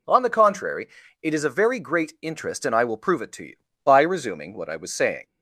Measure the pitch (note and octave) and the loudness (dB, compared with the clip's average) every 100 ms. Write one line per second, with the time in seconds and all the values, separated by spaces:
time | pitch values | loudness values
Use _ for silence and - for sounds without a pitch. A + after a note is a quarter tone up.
0 | - A3+ B3 A3+ G#3 G3 D#3+ C#3+ A2 - | 4 2 2 4 4 2 -8 -8 -10 -18
1 | - _ D#3+ D3+ D3 B2+ A3+ B3+ C3 E3 | -20 _ -4 -2 -2 2 0 0 -2 -2
2 | D#3 _ D#3+ D#3 E2+ F2+ C#3+ A2+ A#2+ A2 | -2 _ -10 -8 -8 -6 0 0 0 -2
3 | - D#3+ G#2 - D2+ - _ _ - C3+ | -2 -4 -4 -14 -18 -20 _ _ 6 6
4 | D#3+ F#3 B2 D#2+ D2+ A2 - D#2+ F2 - | 6 0 -6 -8 -12 -12 -10 -10 -10 -2
5 | B2 C#2 - _ | -2 -2 -14 _